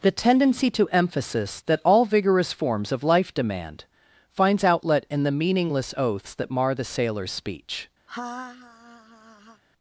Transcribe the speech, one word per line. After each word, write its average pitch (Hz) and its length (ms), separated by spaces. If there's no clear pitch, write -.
The 190 100
tendency 262 600
to 202 160
emphasis 143 800
that 156 180
all 214 220
vigorous 196 480
forms 113 400
of 127 100
life 170 300
demand, 92 500
finds 196 320
outlet 165 460
in 143 140
the 143 80
meaningless 160 680
oaths 113 380
that - 140
mar 131 240
the 123 120
sailor's 107 460
speech. - 580